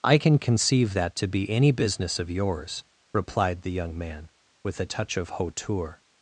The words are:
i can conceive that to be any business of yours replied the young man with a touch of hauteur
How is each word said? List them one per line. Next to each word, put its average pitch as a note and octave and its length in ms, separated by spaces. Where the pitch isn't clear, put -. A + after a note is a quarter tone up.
i C#3 140
can D3+ 240
conceive A#2 560
that F2+ 220
to G#2+ 100
be G2 240
any C3 220
business G#2+ 460
of F2 120
yours F2 540
replied F#2 500
the F#2+ 100
young E2+ 260
man D#2+ 300
with - 180
a F#2 60
touch - 300
of F2 140
hauteur E2+ 680